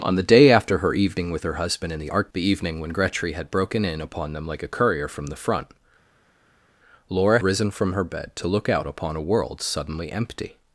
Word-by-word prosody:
On 95 - +1
the 95 - +1
day 115 +10 +10
after 105 -5 +5
her - - 0
evening 95 -3 0
with 80 -2 -5
her - - -3
husband 80 - -3
in 80 - -7
the 75 0 -9
art 100 +4 -1
the 90 0 -2
evening 85 -5 -1
when 80 +1 -8
Gretry - - -1
had - - -9
broken 95 +4 -1
in 80 -5 -3
upon 75 0 -8
them 75 +1 -9
like 75 -2 -8
a - - -8
courier - - +1
from 75 - -10
the 75 - -10
front, - - -3 1.4
Laura 100 +5 +4
risen 100 +2 +1
from 95 -2 -2
her 100 -2 0
bed 85 - -10
to 85 - -4
look 105 +3 -1
out - - +1
upon 80 -1 -7
a 80 - -5
world - - -1
suddenly 80 0 -4
empty. 115 +3 -7
90 Hz, 225 wpm, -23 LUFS, 80-100 Hz, 1.4 s, day